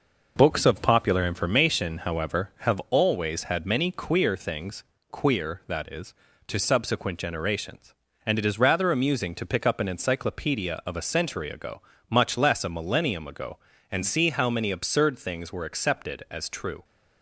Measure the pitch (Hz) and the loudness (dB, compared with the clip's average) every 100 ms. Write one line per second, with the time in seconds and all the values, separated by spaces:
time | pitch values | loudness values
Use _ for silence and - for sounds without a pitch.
0 | _ _ _ - 151 - 131 104 - 113 | _ _ _ 8 8 8 4 4 4 4
1 | - 92 90 87 87 117 156 - 101 98 | 6 2 2 0 2 4 2 0 -2 -4
2 | 90 82 80 85 95 _ - 98 - 131 | -2 -2 0 -2 -4 _ -2 -2 0 2
3 | 185 107 80 82 - 87 90 113 180 - | 2 0 -2 -4 -4 -4 0 0 -2 -4
4 | - 170 139 95 - 78 90 - _ _ | -2 0 2 -2 -6 -6 -8 -12 _ _
5 | _ - 143 110 78 87 - 82 73 78 | _ 0 2 2 -2 -8 -6 -6 -4 -10
6 | - _ _ _ - 104 - 127 - 117 | -12 _ _ _ -6 -4 0 0 0 -4
7 | 98 87 90 82 90 101 - - _ _ | -2 -4 -6 -4 -2 -2 -6 -14 _ _
8 | _ _ - 110 104 98 127 170 185 139 | _ _ -2 2 0 4 4 4 2 2
9 | 135 135 87 85 - 123 123 - 98 90 | 0 0 -2 -6 -2 0 0 0 -2 -2
10 | - 131 110 - 151 123 87 82 - 85 | 0 0 -2 -2 -4 -2 -2 -4 -6 -6
11 | - 165 170 92 76 - - 53 _ _ | -2 -2 -2 -4 -8 -8 -10 -10 _ _
12 | _ 117 117 - 143 120 87 82 82 127 | _ 4 4 4 2 2 -2 -6 -2 0
13 | 165 87 73 71 62 - _ _ _ 95 | 0 -4 -8 -10 -10 -10 _ _ _ -4
14 | 101 160 170 143 123 120 110 92 - 143 | -2 0 0 2 0 0 -2 -4 -2 2
15 | 151 123 - 85 85 92 80 - 147 - | 2 0 -8 -8 -8 -8 -8 -4 -2 -2
16 | - 71 - 82 - - 98 78 - _ | -6 -10 -10 -10 -10 -8 -8 -8 -16 _
17 | _ _ | _ _